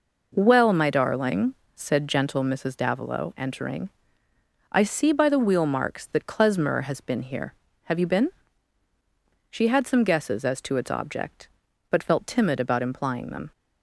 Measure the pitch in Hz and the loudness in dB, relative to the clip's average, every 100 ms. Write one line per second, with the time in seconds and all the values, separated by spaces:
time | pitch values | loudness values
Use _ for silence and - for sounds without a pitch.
0 | _ _ _ - 202 247 233 175 151 143 | _ _ _ 2 6 6 6 4 2 2
1 | 127 127 131 - 247 - _ - - 147 | 0 0 -2 0 -2 -4 _ -16 -2 -2
2 | 143 147 139 139 131 135 131 - 123 120 | 2 0 0 -2 -2 -4 -6 -4 -4 -2
3 | 123 123 156 - 131 - 131 139 190 _ | -4 -6 -6 -6 -8 -6 -8 -6 -10 _
4 | _ _ _ _ _ _ _ - 208 - | _ _ _ _ _ _ _ 0 0 2
5 | 294 294 302 285 214 180 156 135 - - | 0 4 2 4 2 2 2 0 -4 -8
6 | - 151 - - 220 190 143 127 131 139 | -4 -4 -4 2 2 4 0 0 -4 -8
7 | - 117 127 135 - _ _ _ - 165 | -6 -6 -6 -8 -10 _ _ _ -6 -2
8 | 175 185 302 _ _ _ _ _ _ _ | 0 2 0 _ _ _ _ _ _ _
9 | _ _ _ _ _ - 226 269 269 254 | _ _ _ _ _ -2 2 2 2 2
10 | 196 160 - 104 127 131 - 135 - 58 | 2 0 0 -4 -2 -4 -4 -4 -2 -6
11 | 147 - - _ - _ _ _ _ 175 | -6 -8 -8 _ -20 _ _ _ _ -2
12 | - 165 - - 202 135 123 123 123 127 | 2 0 0 0 0 0 0 0 -2 -4
13 | 135 123 - 69 151 _ _ _ | -4 -4 -8 -10 -12 _ _ _